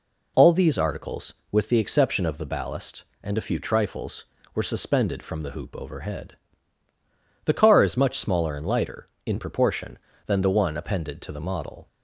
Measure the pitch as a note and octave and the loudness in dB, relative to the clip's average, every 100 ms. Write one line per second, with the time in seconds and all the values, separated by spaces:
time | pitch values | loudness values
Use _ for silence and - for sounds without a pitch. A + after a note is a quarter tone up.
0 | _ _ _ - D#3+ E3+ F3 B2 D#2 C#2 | _ _ _ 6 6 8 2 2 0 -2
1 | - B1+ - - _ G#2 - A#2 G#2 - | -6 -8 -8 -14 _ 0 2 2 2 2
2 | C3+ - E2+ D2+ D2 C#2+ C2+ D2 - - | 2 2 -2 -2 -6 -4 -4 -6 -8 -10
3 | _ _ - G#2 - D2+ - A2 G#2+ D2 | _ _ -4 -4 -2 -4 0 0 0 -4
4 | A#1+ - - _ - - - A2 - C3+ | -8 -10 -14 _ -8 -4 -2 -4 0 2
5 | G#2+ C#2 - D#2+ D2 D2 C#2 - C#2 C#2 | 2 -2 -6 -6 -6 -8 -10 -10 -10 -8
6 | F2+ G2+ - - _ _ _ _ _ _ | -6 -8 -10 -20 _ _ _ _ _ _
7 | _ _ _ _ - D3 A3 F3 G2 A#2+ | _ _ _ _ -4 4 6 6 6 2
8 | C3 - - F2 E2 D2 D#2+ A#2+ - - | 0 0 -2 0 0 -2 -2 -2 -2 -6
9 | - _ - G#2 - - B2 - - - | -18 _ -6 -4 -4 0 0 0 -10 -16
10 | _ _ - G2 F#2+ G2+ F2+ D#2 - F#2+ | _ _ -2 0 2 2 0 -2 -4 -4
11 | D#2 D2+ - D2 E2+ F2+ - - - _ | -4 -8 -10 -6 -4 -4 -6 -12 -20 _